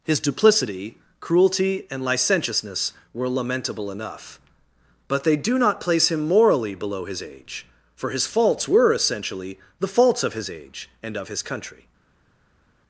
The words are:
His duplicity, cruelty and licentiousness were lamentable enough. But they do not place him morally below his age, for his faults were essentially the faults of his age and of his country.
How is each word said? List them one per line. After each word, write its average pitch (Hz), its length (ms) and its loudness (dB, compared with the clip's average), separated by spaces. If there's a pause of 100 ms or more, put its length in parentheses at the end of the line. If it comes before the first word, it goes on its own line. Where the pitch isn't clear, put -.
His 156 160 0
duplicity, 117 760 2 (220)
cruelty 190 720 2
and 135 120 -6
licentiousness 127 920 -2 (200)
were 127 160 -4
lamentable 123 640 -4
enough. 98 480 -12 (680)
But 135 160 -2
they 156 120 4
do 214 240 0
not 220 220 2
place 170 280 2
him 156 180 -2
morally 160 480 4
below 98 300 -6
his 95 160 -8
age, 69 460 -14 (280)
for 127 140 -6
his 127 160 -2
faults 220 420 0
were 208 260 6
essentially 98 680 -4 (200)
the 190 80 -2
faults 240 360 4
of 120 100 -2
his 107 160 -6
age 76 400 -14 (140)
and 110 140 -10
of 98 100 -8
his 107 160 -8
country. - 440 -12 (1040)